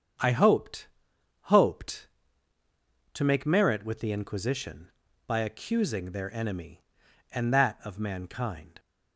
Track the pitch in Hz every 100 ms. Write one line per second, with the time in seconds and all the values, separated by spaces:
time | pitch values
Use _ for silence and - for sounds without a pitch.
0 | _ _ 127 123 208 123 - - - _
1 | _ _ _ _ - 208 117 - - -
2 | - _ _ _ _ _ _ _ _ _
3 | _ - 143 139 151 185 180 107 110 110
4 | 110 104 101 101 104 135 - 76 85 _
5 | _ _ - 113 107 - - 233 190 104
6 | 90 95 98 110 113 92 80 80 _ _
7 | _ _ _ 123 120 135 123 - 107 92
8 | 107 92 90 - 120 76 - - _ _
9 | _